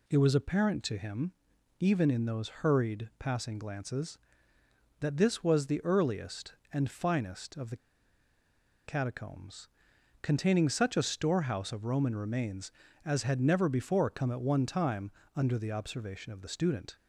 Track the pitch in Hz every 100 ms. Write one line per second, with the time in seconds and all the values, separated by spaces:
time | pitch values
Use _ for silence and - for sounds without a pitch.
0 | _ 147 139 135 - 185 214 156 - 107
1 | 107 104 175 _ _ _ _ _ 185 190
2 | 156 120 117 113 107 - 165 135 117 107
3 | 113 _ 143 123 - 107 104 101 - 131
4 | 160 - _ _ _ _ _ _ _ _
5 | 147 143 226 - 170 156 139 147 170 196
6 | 147 95 92 - - - _ 147 139 -
7 | 175 165 98 92 - - 117 120 _ _
8 | _ _ _ _ _ _ _ _ - 147
9 | 127 - 104 90 95 - - _ _ _
10 | _ _ - 143 185 185 156 - 247 -
11 | 131 - 156 185 139 98 98 110 113 135
12 | 135 107 104 123 113 95 - _ - _
13 | 160 147 131 135 131 185 180 127 - 190
14 | 131 - 127 123 127 143 123 185 156 101
15 | 98 - _ - 131 120 110 107 107 135
16 | 107 95 - 98 95 - 175 117 - -